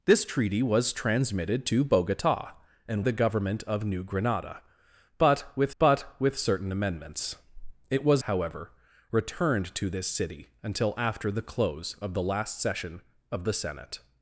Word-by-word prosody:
This 210 +3 +7
treaty 110 -3 0
was 120 0 +3
transmitted 115 0 0
to 120 +4 +4
Bogota 90 -11 +2 0.3
and 105 -3 -2
the 125 +5 +2
Government 110 -2 +1
of 105 0 -2
New 95 -3 -3
Granada, 100 -1 -2 0.6
but 140 0 +5
with 140 0 +1
but 140 -3 +5
with 135 0 +2
certain 95 -4 0
amendments. 95 -5 -3 0.5
It 135 +1 +1
was 145 -2 +6
however, 85 -7 -3 0.4
returned 115 - 0
to 100 - -2
this 95 -1 -4
city 95 - -3
until 105 +1 -1
after 115 -3 -1
the 115 +2 -3
close 80 -5 -3
of 100 -3 -7
the 90 - 0
last 100 +4 -2
session - - -3 0.3
of - - -4
the - - 0
Senate. - - -5
110 Hz, 150 wpm, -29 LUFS, 95-130 Hz, 0.6 s, This